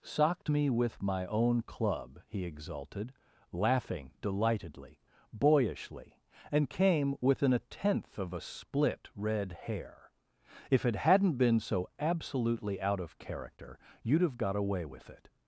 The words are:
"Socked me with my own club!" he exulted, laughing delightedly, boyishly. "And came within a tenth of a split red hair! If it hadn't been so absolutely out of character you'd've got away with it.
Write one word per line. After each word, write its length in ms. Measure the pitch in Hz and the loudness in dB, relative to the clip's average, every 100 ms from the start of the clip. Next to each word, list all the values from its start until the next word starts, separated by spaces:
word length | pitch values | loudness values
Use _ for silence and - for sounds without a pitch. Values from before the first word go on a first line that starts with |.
"Socked 460 | - - 151 175 - | -8 2 2 2 0
me 240 | 147 143 | 2 4
with 320 | 117 120 - | 2 0 0
my 240 | 101 95 92 | -2 -2 0
own 360 | 107 120 120 | 2 2 2
club!" 580 | - - 110 76 62 73 _ | -2 -2 0 0 -6 -18 _
he 160 | 101 | -6
exulted, 680 | 90 76 73 73 71 101 120 - _ _ _ | -6 -6 -8 -8 -8 -8 -8 -12 _ _ _
laughing 640 | 90 107 127 - 85 67 _ | -2 2 0 -2 -8 -8 _
delightedly, 800 | 101 98 113 113 85 69 67 - _ _ _ | -4 0 0 0 -4 -14 -18 -20 _ _ _
boyishly. 880 | 107 143 151 110 73 - 71 64 _ _ - - | 2 4 4 2 -2 -10 -12 -14 _ _ -20 -2
"And 180 | 151 143 | 0 0
came 460 | - 190 160 139 139 | 2 2 4 0 2
within 320 | 147 135 135 | 2 4 4
a 60 | 123 | 2
tenth 580 | _ - 208 151 - - | _ -4 0 0 -2 -6
of 160 | 92 | -4
a 80 | 87 | -4
split 680 | - - - 143 139 76 - - | -8 -16 -6 0 0 0 -10 -4
red 340 | 107 110 101 85 | 0 0 -2 -6
hair! 500 | - 101 - - - _ _ _ _ - - | -6 -6 -6 -16 -20 _ _ _ _ -20 0
If 160 | 127 123 | 2 2
it 80 | |
hadn't 400 | 107 139 190 196 | 0 4 4 4
been 240 | 127 123 113 | 4 4 4
so 320 | - 98 90 - | 2 -2 -2 -4
absolutely 840 | 156 175 - 135 113 117 101 95 | -2 -2 -4 -2 0 -2 -4 -2
out 200 | 98 98 | -2 -2
of 180 | 87 - | -4 -10
character 640 | - 80 64 _ 64 - - - | -8 -8 -8 _ -16 -16 -20 -8
you'd've 340 | 113 156 175 120 | 0 2 2 0
got 160 | 101 | -2
away 300 | 101 101 95 | 0 0 -2
with 260 | 78 69 - | -4 -10 -16
it. 180 | - - _ | -20 -20 _